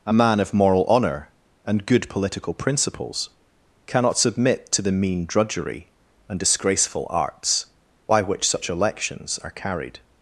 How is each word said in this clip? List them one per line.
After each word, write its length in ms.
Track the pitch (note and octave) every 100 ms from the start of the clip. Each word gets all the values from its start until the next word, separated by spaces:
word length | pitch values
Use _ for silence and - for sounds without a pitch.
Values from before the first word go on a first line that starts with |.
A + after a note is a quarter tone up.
A 80 | G#2+
man 280 | A2 A#2 G#2+
of 140 | F#2+
moral 320 | G2+ G2 F#2 -
honour 460 | A#2 G2 C#2+ - _ _ _ -
and 180 | G#2
good 240 | G2 A#2+ -
political 460 | - F#2+ - -
principles 760 | E2+ - C#3+ - - - - - _ _ _ _ _ -
cannot 320 | B2+ B2 A#2
submit 540 | B2 A2 B2 - -
to 100 | -
the 100 | G2
mean 340 | F#2+ F#2+ F2+ E2+
drudgery 680 | G#2+ A2 - C#2+ A#1 - _ _ _ _
and 120 | F#2+
disgraceful 680 | F#2 - G2 G2 - D#2+ -
arts, 560 | E2+ C#2+ - - - - _ _ _ -
by 140 | A2
which 260 | F#2+ F#2 -
such 240 | - -
elections 680 | F2 G#2 - - - - -
are 80 | E2
carried. 500 | - G2 F2+ C2 - _ _